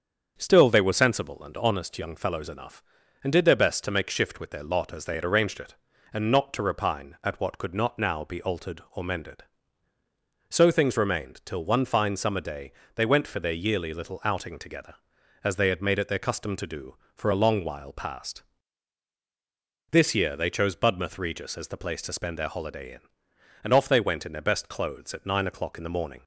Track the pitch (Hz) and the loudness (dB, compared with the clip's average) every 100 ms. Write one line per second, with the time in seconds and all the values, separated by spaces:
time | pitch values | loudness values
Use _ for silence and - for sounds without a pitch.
0 | _ _ _ _ - 185 131 107 95 90 | _ _ _ _ 6 8 10 8 4 4
1 | 127 - 73 71 73 - 113 98 82 - | 2 2 -6 -10 -12 0 2 2 -4 -8
2 | 82 80 98 82 76 69 65 - _ _ | -10 -4 -4 -4 -8 -12 -16 -18 _ _
3 | _ _ 139 160 170 120 95 - - 101 | _ _ 0 4 6 6 4 2 -2 -2
4 | - - 110 - 82 76 76 87 80 82 | -2 -2 -2 -4 -12 -10 -2 -2 -2 -8
5 | 76 80 85 107 101 - - - _ _ | -6 -4 0 2 0 -4 -14 -20 _ _
6 | _ 110 107 135 - - 98 85 95 73 | _ -4 2 2 2 -2 -2 0 -2 -2
7 | 69 - 101 - 95 - 95 95 120 - | -10 -6 -6 -2 -6 -4 -6 -2 -2 0
8 | 104 80 76 87 95 87 95 80 - - | -2 -2 -6 -6 -4 -4 -6 -12 -12 -8
9 | 90 87 73 64 - _ _ _ _ _ | -4 -6 -8 -18 -20 _ _ _ _ _
10 | _ _ _ _ _ - 170 165 139 117 | _ _ _ _ _ 4 6 6 2 2
11 | 101 85 65 - - 95 80 123 127 110 | 0 0 -4 -18 -8 -6 0 0 2 2
12 | 104 98 107 95 82 73 69 _ _ - | 0 -2 -2 -2 -6 -10 -12 _ _ -2
13 | 113 143 143 101 85 82 104 101 82 78 | 2 2 2 -4 -4 -2 0 0 -2 -8
14 | 82 92 107 95 - 78 73 73 - - | -8 -4 -2 -2 -6 -12 -12 -14 -16 -20
15 | _ _ _ _ 104 95 95 87 98 98 | _ _ _ _ -4 2 2 2 2 0
16 | 101 98 - - 107 98 90 73 65 - | 0 -2 -2 -4 -4 -4 -6 -8 -10 -18
17 | _ - 107 98 110 110 80 71 69 - | _ -4 0 4 4 2 -2 -8 -12 -10
18 | 80 65 - - _ _ _ _ _ _ | -10 -8 -14 -16 _ _ _ _ _ _
19 | _ _ _ _ _ _ _ _ _ 165 | _ _ _ _ _ _ _ _ _ 4
20 | 156 110 80 71 87 - 101 92 117 90 | 4 2 0 0 -2 0 0 4 2 2
21 | 87 - 87 78 71 - - 95 87 80 | -6 -4 -6 -6 -10 -10 -10 -8 -6 -6
22 | - - 87 80 76 90 78 71 65 65 | -8 -6 -6 -4 -6 -6 -8 -10 -14 -16
23 | _ _ _ _ _ _ 107 131 - 127 | _ _ _ _ _ _ 4 4 6 2
24 | 95 85 - 78 76 104 - - 82 69 | 2 -2 -4 -4 0 -2 -4 -4 -4 -4
25 | - - 98 98 95 - 80 - 82 87 | -12 -10 -2 0 0 -4 -8 -6 -6 -4
26 | 78 62 | -4 -8